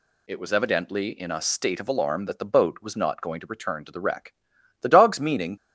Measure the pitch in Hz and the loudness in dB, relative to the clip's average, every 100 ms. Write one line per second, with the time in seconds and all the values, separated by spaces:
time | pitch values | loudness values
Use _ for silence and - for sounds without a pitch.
0 | _ _ - 90 90 104 113 87 87 101 | _ _ -12 -10 -2 0 2 -2 -2 -6
1 | 101 - 87 78 - - 113 90 104 135 | -6 -8 -6 -4 -4 -2 -2 -2 -4 -2
2 | 71 82 95 90 104 139 87 - 107 107 | -2 -2 -4 -8 2 4 2 -2 -12 -2
3 | 82 - 85 82 76 - - 78 71 87 | -2 -2 -8 -10 -10 -10 -8 -8 -10 -4
4 | 90 - - _ _ _ _ _ 127 160 | -4 -4 -10 _ _ _ _ _ 6 8
5 | 226 - 151 127 85 101 _ | 8 4 -2 -2 -4 -8 _